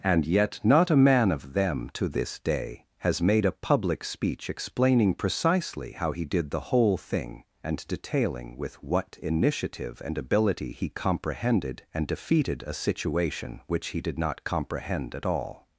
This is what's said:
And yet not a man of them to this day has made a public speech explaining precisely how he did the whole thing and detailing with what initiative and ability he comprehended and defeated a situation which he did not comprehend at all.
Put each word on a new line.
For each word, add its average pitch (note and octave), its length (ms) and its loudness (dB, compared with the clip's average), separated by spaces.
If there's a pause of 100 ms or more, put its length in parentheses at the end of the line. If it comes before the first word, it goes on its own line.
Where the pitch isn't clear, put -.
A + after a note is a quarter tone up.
And F2 220 4
yet G2+ 380 2
not D3 260 6
a E3 60 4
man C3 360 6
of C2+ 220 -4
them D#2 400 0
to F#2 160 -2
this B1 300 -4
day B1 460 -4 (140)
has F2 220 0
made G#2 240 4
a F#2+ 60 2
public F#2+ 520 -2
speech - 460 -4
explaining B2 680 2
precisely G2 760 -2
how E2 180 -2
he E2 140 -4
did D#2 260 -2
the D#2 200 -4
whole A2 280 4
thing A#1 460 -6 (180)
and D#2+ 260 -4
detailing C#2+ 680 -4
with C#2 260 -6
what F2 400 -2
initiative D#2+ 840 0
and D#2 140 -4
ability F2 540 0
he D2+ 180 -4
comprehended F2 920 0 (120)
and D#2+ 140 0
defeated E2 580 0
a D2+ 80 -4
situation D#2+ 920 -2
which E2 200 -2
he E2+ 120 -4
did D2+ 180 -4
not D#2+ 280 -4
comprehend D#2 680 -2
at C#2+ 120 -8
all. C2 400 -4 (140)